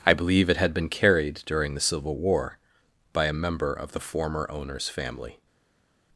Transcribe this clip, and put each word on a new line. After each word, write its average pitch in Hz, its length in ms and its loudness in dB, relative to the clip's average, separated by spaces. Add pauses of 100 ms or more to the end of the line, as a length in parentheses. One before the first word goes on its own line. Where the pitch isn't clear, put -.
I 87 100 8
believe 87 360 4
it 87 80 4
had 87 160 2
been 82 160 -2
carried 80 560 2
during 76 300 -2
the 71 60 -4
Civil 73 360 -2
War 80 420 0 (540)
by 80 140 0
a 82 80 0
member 78 400 -2
of - 180 -10
the - 80 -6
former 78 500 -4
owner's 69 380 -8
family." 60 520 -8 (760)